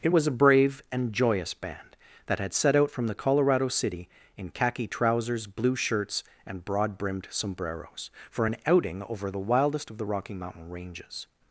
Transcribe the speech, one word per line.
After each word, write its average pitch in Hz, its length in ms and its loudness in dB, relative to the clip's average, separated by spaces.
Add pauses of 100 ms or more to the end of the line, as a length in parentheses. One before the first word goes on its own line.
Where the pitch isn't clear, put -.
It 160 80 2
was 160 200 6
a 147 40 2
brave 135 500 6 (100)
and 127 200 -2
joyous 104 420 2
band - 440 -12 (300)
that 101 120 0
had 98 140 -4
set 143 220 4
out 143 140 4
from 120 180 -4
the 107 80 -2
Colorado 135 520 2
city 92 400 -4 (300)
in 92 120 -10
khaki 120 380 -2
trousers, 117 600 0
blue 123 280 0
shirts - 480 -2 (220)
and 98 180 -8
broad 101 340 0
brimmed 95 320 -4
sombreros 85 800 -8 (200)
for 117 160 0
an 110 120 0 (100)
outing 107 420 2
over 98 220 -4
the 98 100 -6
wildest 139 500 0
of 107 80 -14
the 107 80 -6
Rocky 101 280 -4
Mountain 90 360 -10
ranges. 87 580 -12 (240)